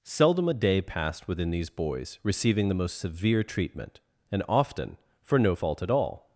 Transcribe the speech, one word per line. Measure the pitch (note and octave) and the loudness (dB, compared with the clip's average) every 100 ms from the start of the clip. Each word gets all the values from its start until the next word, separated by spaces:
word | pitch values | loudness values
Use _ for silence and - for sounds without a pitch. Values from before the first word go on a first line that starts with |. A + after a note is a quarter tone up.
Seldom | - - D#3 F3+ E3+ | -12 4 4 6 0
a | |
day | C3 G#2+ F#2+ | 2 2 2
passed | F#2 E2+ D#2 - - | 0 -4 -4 -4 -6
within | F2 E2+ | -4 -2
these | E2+ E2 | -2 -4
boys | - D#2+ C2 - - | -4 -4 -4 -8 -6
receiving | G#2 - A#2+ G#2+ G2+ | -4 0 2 2 2
the | |
most | F#2 F2+ - | 0 -2 -4
severe | F#2 E2 G#2+ A2 | -8 -2 0 2
treatment, | A2 - E2+ - - - _ _ _ | 0 -4 -4 -6 -12 -16 _ _ _
and | G2+ - | -4 2
often | A#2 C#3+ - B1+ - _ _ | 0 0 -4 -8 -10 _ _
for | _ C#3 | _ 4
no | G#2 | 4
fault | E2+ E2 D2+ | 2 -2 -4
at | F#2 | -2
all. | C3+ D#2+ - _ | 0 -2 -8 _